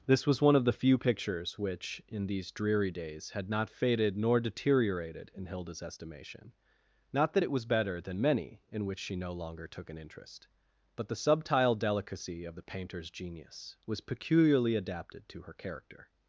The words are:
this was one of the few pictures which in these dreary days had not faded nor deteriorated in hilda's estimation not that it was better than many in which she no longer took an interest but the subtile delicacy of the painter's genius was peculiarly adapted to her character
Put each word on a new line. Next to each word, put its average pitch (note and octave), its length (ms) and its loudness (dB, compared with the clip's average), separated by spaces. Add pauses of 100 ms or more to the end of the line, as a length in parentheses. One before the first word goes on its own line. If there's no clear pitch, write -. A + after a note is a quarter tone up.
this C3 180 6
was C#3+ 160 4
one C#3+ 140 8
of C3 100 4
the A#2+ 80 6
few C3 260 6
pictures G2+ 640 -2
which F#2+ 480 -4
in G2+ 200 -4
these F#2+ 240 -4
dreary G#2+ 380 2
days D#2+ 420 -8
had G2 180 -6
not G#2+ 200 0
faded A2+ 460 2
nor A#2 240 4
deteriorated G2 960 0
in F#2+ 100 -8
hilda's F2 360 -8
estimation D#2+ 720 -12 (580)
not D3 220 0
that F#3+ 100 4
it F3 100 0
was B2+ 140 0
better A2 340 0
than F#2 220 -4
many A#2+ 480 0
in G#2 160 -4
which G2 140 -4
she - 160 -6
no F2+ 180 -4
longer E2 340 -8
took - 220 -12
an D#2+ 80 -12
interest - 500 -16 (500)
but A2 120 -6
the A#2+ 60 -4
subtile C#3+ 580 4
delicacy G2 720 -2
of E2 120 -8
the F#2+ 80 -12
painter's F2+ 460 -8
genius - 680 -12 (100)
was A2 140 -4
peculiarly C3+ 760 2
adapted F2+ 540 -6
to E2 140 -14
her E2 100 -14
character - 560 -14 (200)